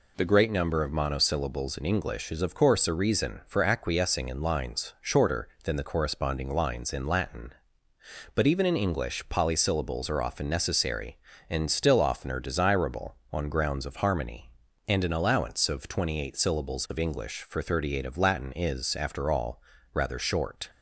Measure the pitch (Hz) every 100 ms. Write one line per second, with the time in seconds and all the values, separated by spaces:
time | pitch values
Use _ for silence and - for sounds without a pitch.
0 | _ - 90 101 113 101 85 80 73 76
1 | 73 71 - 76 69 71 67 - 78 104
2 | 120 110 - 80 90 - 147 101 - 82
3 | 104 104 64 - - 101 90 113 - 85
4 | 90 - 64 65 78 76 62 - - -
5 | - 143 117 62 - _ - 73 69 82
6 | 76 - 69 67 65 76 76 58 60 69
7 | 67 90 - 58 58 - _ _ _ _
8 | - - - - 123 175 185 165 98 78
9 | 62 - - - 82 80 - 78 69 62
10 | 65 76 62 - 71 85 - 80 67 57
11 | 57 - - - - 80 78 - 143 123
12 | 71 60 69 65 65 73 92 98 73 62
13 | - - _ 76 73 80 76 69 67 -
14 | 101 90 60 57 - - _ _ - 98
15 | 90 82 92 123 62 - - 71 - -
16 | 82 76 69 - 95 78 69 67 - -
17 | 82 67 55 - - 80 - 85 73 69
18 | 65 69 95 95 65 - 85 65 65 -
19 | 73 - 71 71 58 - - - _ 73
20 | 67 62 - 87 57 - - -